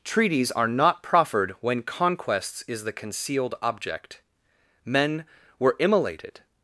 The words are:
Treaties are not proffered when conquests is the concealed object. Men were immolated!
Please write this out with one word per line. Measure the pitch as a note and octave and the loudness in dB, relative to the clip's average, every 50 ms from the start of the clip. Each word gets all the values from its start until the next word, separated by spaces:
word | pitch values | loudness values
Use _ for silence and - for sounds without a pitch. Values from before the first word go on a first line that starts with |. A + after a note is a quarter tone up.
| _ | _
Treaties | - - A3 A3+ G3 D#3+ C3 B2+ A#2 | 0 2 2 2 4 2 2 0 0
are | - - A#2 | 0 0 0
not | A2+ A#2 C3 D3 F3 E3+ - - | 0 2 4 4 2 2 0 -2
proffered | - - F3 D#3 - - G#2 F#2+ F#2 F#2+ _ | 4 4 4 4 4 0 -2 -2 -2 -6 _
when | - A#2+ B2 A#2+ | -4 -2 -2 -2
conquests | A#2 - - - F3 F3 F3+ - - - G#2+ F#2+ - - - - - | -4 -8 -2 0 0 0 0 -2 -2 -2 -2 -2 -2 -6 -12 -12 -10
is | - A#2+ G#2+ G#2+ | -8 -8 -6 -6
the | A2 | -8
concealed | - - - G#2+ G2 - - - C#3 C3+ B2+ B2 - - | -8 -8 -10 -10 -8 -8 -6 -2 -2 -2 -2 -2 -4 -2
object. | - A#2+ A2+ G2+ - F#2 D#2+ D#2 - _ - - _ _ _ _ _ _ _ _ _ _ _ _ _ | -2 -4 -4 -4 -8 -8 -8 -8 -10 _ -20 -20 _ _ _ _ _ _ _ _ _ _ _ _ _
Men | A2 B2+ C#3 C#3+ D3+ D#3 D#3 D#3+ _ - - _ _ _ | 0 0 2 2 2 -2 -4 -8 _ -20 -20 _ _ _
were | _ B2 C3 - - | _ 2 2 4 4
immolated! | D3+ F#3+ G#3+ F#3+ C#3 F#2+ E2 - - G2 _ - _ _ _ _ | 4 4 4 4 4 0 -4 -8 -14 -16 _ -20 _ _ _ _